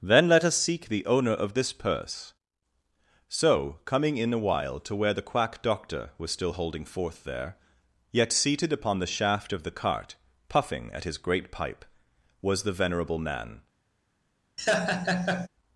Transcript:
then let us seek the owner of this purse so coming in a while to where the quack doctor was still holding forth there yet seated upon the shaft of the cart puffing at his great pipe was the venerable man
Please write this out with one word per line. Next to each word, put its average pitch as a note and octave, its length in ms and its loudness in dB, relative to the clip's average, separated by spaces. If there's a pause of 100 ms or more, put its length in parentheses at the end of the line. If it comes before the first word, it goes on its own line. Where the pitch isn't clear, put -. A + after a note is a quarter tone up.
then B2 240 8
let E3 160 8
us E3+ 140 2
seek - 300 -2
the G#2+ 180 -2
owner B2 280 4
of G2+ 200 -2
this B2+ 200 -2
purse - 600 -4 (960)
so D2+ 560 2
coming D3 320 0
in A#2 160 0
a A#2 60 0
while D2 400 0
to - 160 -6
where G#2 180 2
the G2+ 80 -2
quack A2+ 400 -2
doctor E2 560 -4
was E2 140 -8
still F2 220 -2
holding D#2+ 320 -6
forth - 400 -6
there C2+ 340 -8 (520)
yet A#2 220 2
seated D3 400 0
upon G2+ 280 0
the F2+ 60 2
shaft G#2 460 0
of E2+ 120 -6
the - 80 -6
cart - 440 -4 (320)
puffing C2 460 0
at - 100 -8
his E2 140 -6
great F2+ 340 -2
pipe - 320 -8 (560)
was G2 220 0
the G#2 100 0
venerable F2 460 0
man A#1 440 -6 (2250)